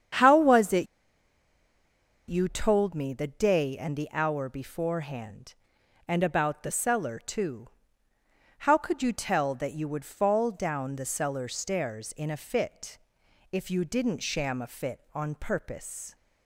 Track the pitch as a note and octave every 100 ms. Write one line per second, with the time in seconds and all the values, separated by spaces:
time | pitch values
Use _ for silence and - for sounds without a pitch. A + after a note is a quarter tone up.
0 | _ - C4 D4+ D4 A#3+ G3+ F#3 - _
1 | _ _ _ _ _ _ _ _ _ _
2 | _ _ - F3 F#3 - - G3+ G3+ D#3+
3 | C#3 B2 C#3+ - G#3+ F3+ C#3 C3+ C3+ D3
4 | D3 D3+ D#3 D3+ C3 C3+ C3 - E3 E3+
5 | C#3 C3 G#2+ G2 - - _ _ _ _
6 | - F3 F3+ E3 D3+ D3 D3 - A#3+ A#3+
7 | C#3+ A2+ - - F#3 A#2 - _ _ _
8 | _ _ _ _ _ _ - D4+ - D4
9 | B3+ G#3+ - F3+ C#3 C3 C#3+ D3+ D3+ D3
10 | - - G3+ G#3 A#3 F#3 F3 D3 C3+ C#3
11 | C3 - D3 C#3 B2 - - F#3+ C3 A2
12 | A2 - D3+ D3+ - A#3+ D#3+ _ - -
13 | _ _ _ _ _ F#3 - F3+ E3+ A#3+
14 | B3 D#3+ - E3 C#3 B2+ A#2 - C#3 -
15 | _ D3+ D3+ D3+ - F#3 - - - -
16 | - _ _ _